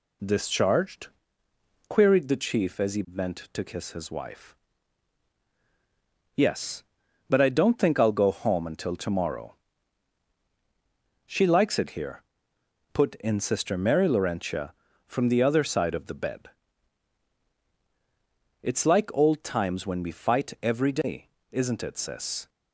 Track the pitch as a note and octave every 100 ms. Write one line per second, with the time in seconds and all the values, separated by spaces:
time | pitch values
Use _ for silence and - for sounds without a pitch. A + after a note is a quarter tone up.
0 | _ _ G2 G2+ - - G2 B2 F#3+ -
1 | - _ _ _ _ _ _ _ _ -
2 | G3+ F#3+ C3+ C3+ - A#2 F#2 - G2+ G#2
3 | F2 F#2 F#2 F2 - - F#2+ F2 - E2+
4 | D#2+ D#2 B1 - - _ _ _ _ _
5 | _ _ _ _ _ _ _ _ _ _
6 | _ _ _ - B2+ - - - _ _
7 | _ _ _ C3 C3+ C3 G#3 A#3 F3 C#3+
8 | A2+ G#2+ G2+ - A#2 F2+ E2 D#2+ F2+ F2
9 | - F#2+ E2+ A#1+ A1 _ _ _ _ _
10 | _ _ _ _ _ _ _ _ _ _
11 | _ _ _ - F#3+ E3+ G#3 - F2+ -
12 | C#2+ - _ _ _ _ _ _ _ -
13 | C#3+ - A2+ G#2 - G#2+ - F#2 G2 D#3
14 | F#3+ A2+ F#2 F2 - D#2+ D2 _ _ _
15 | _ - B2 A#2+ C3 D#3 C#3 - E2+ D#2+
16 | - C#2+ D2 A1 - _ _ _ _ _
17 | _ _ _ _ _ _ _ _ _ _
18 | _ _ _ _ _ _ - A#2+ D3+ F#3
19 | G#3 - D3+ D#3 - B2 F#2+ F#2 G2+ F2+
20 | E2+ E2 - B2 C#3 - A2 A#2 C3+ C#3
21 | C3+ C#2+ _ _ _ A2+ B2+ A2+ D#2+ -
22 | - B1 - - - _ _